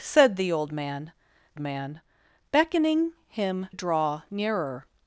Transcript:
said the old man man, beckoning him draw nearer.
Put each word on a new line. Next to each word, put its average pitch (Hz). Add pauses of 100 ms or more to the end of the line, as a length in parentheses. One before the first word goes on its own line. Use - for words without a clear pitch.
said 262
the 185
old 151
man 143 (480)
man, 143 (500)
beckoning 320 (140)
him 185
draw 160 (100)
nearer. 202 (200)